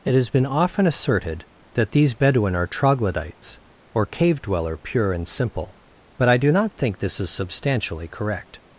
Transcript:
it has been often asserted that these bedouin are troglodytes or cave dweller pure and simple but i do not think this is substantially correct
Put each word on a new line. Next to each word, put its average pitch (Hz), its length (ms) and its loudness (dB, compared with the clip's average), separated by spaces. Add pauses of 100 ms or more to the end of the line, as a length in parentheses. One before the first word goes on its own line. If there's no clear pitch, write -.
it 131 120 0
has 127 160 2
been 131 160 2
often 175 400 0
asserted 90 580 -2 (280)
that 113 180 0
these 147 220 4
bedouin 117 420 2
are 87 100 2
troglodytes 98 920 -2 (340)
or 107 120 2
cave 170 340 0
dweller 82 380 -4
pure 104 340 -2
and 85 160 -4
simple - 500 -4 (400)
but 123 100 4
i 123 100 4
do 143 140 4
not 202 220 0
think 110 240 -2
this - 220 -4
is 92 100 -4
substantially 95 800 -4
correct - 540 -8 (160)